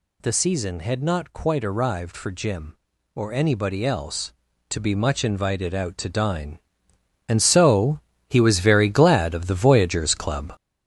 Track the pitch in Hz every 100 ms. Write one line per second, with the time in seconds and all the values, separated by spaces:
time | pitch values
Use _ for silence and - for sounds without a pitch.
0 | _ _ 123 - 175 170 101 87 87 127
1 | 151 175 160 - 160 151 107 101 127 90
2 | 87 - - 90 110 90 78 _ _ _
3 | _ - 107 123 160 113 101 95 123 110
4 | 73 - - _ _ _ _ 113 107 101
5 | 120 139 113 101 98 98 90 95 90 -
6 | - 107 107 85 76 80 _ _ _ _
7 | _ _ - 113 - 175 165 101 120 151
8 | _ _ _ 127 113 95 98 104 104 104
9 | 170 131 85 82 87 92 120 131 87 87
10 | 78 - - 73 78 - _ _